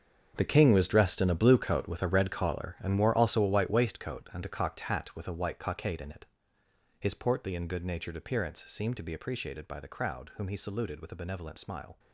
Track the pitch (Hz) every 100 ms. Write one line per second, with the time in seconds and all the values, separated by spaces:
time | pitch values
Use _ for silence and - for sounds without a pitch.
0 | _ _ _ - 98 147 147 98 87 107
1 | 95 - 92 85 113 131 - 78 - 85
2 | 87 95 95 - 87 - - - 95 98
3 | 107 113 117 113 101 101 92 110 120 -
4 | - - - 90 - - 87 - - 95
5 | - - 92 82 87 - - 87 107 82
6 | 71 - - _ _ _ _ _ _ _
7 | 101 - 120 131 98 87 85 90 90 85
8 | - 80 - 123 85 - - - 107 123
9 | 82 80 - 127 78 71 78 71 - -
10 | 120 64 - - 95 101 - 101 110 78
11 | 82 85 87 95 80 76 - 82 67 -
12 | _